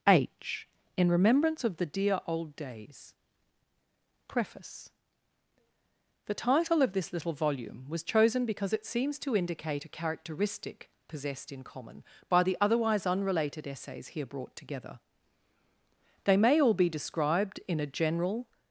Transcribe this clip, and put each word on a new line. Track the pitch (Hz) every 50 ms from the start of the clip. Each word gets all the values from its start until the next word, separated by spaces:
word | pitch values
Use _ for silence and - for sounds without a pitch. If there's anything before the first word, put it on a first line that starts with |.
| _
H. | 202 190 147 127 - _ _ - - - - - _ _ _ _ _ _
IN | - 180 175
REMEMBRANCE | 175 175 185 214 247 285 311 320 320 - -
OF | 220 170
THE | - 180
DEAR | 147 - 196 196 202 202 - -
OLD | - 165 165 165 151 143
DAYS | - 151 131 120 110 107 - 139 - - - _ _ _ _ _ _ _ _ _ _ _ _ _ _ _ _ _ _ _ _ _ _ _
Preface | - - 247 214 - - - - - - - - - _ _ _ _ _ _ _ _ _ _ _ _ _ _ _ _ _ _ _ _ _ _ _ _ _ _ _
The | - 202
title | - - 240 262 311 339 - 339 320
of | 277 202 185
this | 190 170 - -
little | 165 - 175 156
volume | 139 160 151 143 131 117 - - - 127
was | 139 156 165
chosen | - - - 220 220 226 220 254 247
because | 220 202 - 202 185 214
it | 208 -
seems | - - 240 254 294 285 -
to | - 285 240
indicate | 196 180 170 170 - - 160 147 143 -
a | -
characteristic | - - 165 160 160 - _ - 156 147 202 202 - - - 131 - _ - _ _ _ _
possessed | - - 143 135 143 139 - - -
in | 143 131 131
common | - - 135 117 117 - 143 - - - - - _
by | 180 180
the | 180 185 185 -
otherwise | 202 202 226 240 226 220 214 202 -
unrelated | 180 185 196 196 196 185 170 151 143 - 160 143
essays | 139 139 - - - 127 127 135 -
here | - 156 139
brought | 123 - 139 127 - _
together. | - 139 - 147 127 - - 127 123 _ _ _ _ _ _ _ _ _ _ _ _ _ _ _ _ _ _ _ _ _ _ _ _ _
They | - 190
may | 196 214 240 285 320
all | 294 240 208
be | 170 180 175
described | 147 151 - - - 165 147 147 165 185 214 196 - - -
in | - 170 147
a | 147
general | 143 - - 165 156 165 170 175 185 208 233 254 _ _ _ _ _